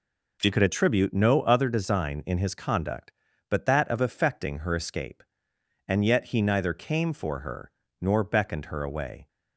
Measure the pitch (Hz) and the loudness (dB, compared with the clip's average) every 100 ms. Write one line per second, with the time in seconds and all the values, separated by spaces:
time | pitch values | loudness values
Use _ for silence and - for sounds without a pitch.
0 | _ _ _ _ 101 95 98 - 185 107 | _ _ _ _ 0 4 2 4 2 4
1 | 98 98 110 143 - 123 131 113 95 98 | 2 4 4 4 4 2 2 -2 0 -2
2 | 73 71 71 90 95 - - 107 95 58 | 0 -4 -4 -2 -2 -4 -4 -4 -4 -8
3 | - _ _ _ _ 101 - 139 - 117 | -12 _ _ _ _ -2 2 0 2 -2
4 | 123 - 151 - 76 73 85 85 - - | -2 0 -2 -2 -8 -6 -4 -4 -4 -8
5 | 65 - _ _ _ _ _ _ - 98 | -8 -14 _ _ _ _ _ _ -2 0
6 | 104 123 - 120 104 101 87 82 - 156 | 2 2 0 0 2 2 0 -4 -4 -2
7 | 165 151 85 69 67 60 - _ _ _ | -2 -4 -6 -6 -8 -10 -14 _ _ _
8 | 92 107 98 107 101 78 - 76 71 76 | 0 0 2 -2 -2 -6 -6 -6 -4 -6
9 | 65 55 - _ _ | -8 -12 -18 _ _